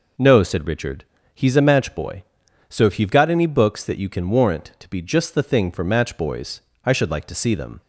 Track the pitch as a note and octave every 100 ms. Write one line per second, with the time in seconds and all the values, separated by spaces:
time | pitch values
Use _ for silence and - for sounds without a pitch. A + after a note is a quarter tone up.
0 | _ - C3 B2 F2 F2+ D#2 D#2 D2 C#2
1 | _ _ _ _ C3+ C3+ C#3+ C#3 - -
2 | D2+ F#2+ _ _ _ _ _ - A2 -
3 | G2+ C#3 D#3 E3+ E3+ C#3 G#2+ - - F2+
4 | F#2+ - F2 A#2+ A2+ D#2 - _ - F#2+
5 | E2+ D#3+ - - - B2+ F2+ - F2 A2+
6 | A#2+ - D#2 A#1+ C#2 - _ _ - B2+
7 | F2+ D2+ - F2 A#2+ F#2+ A#1+ A1+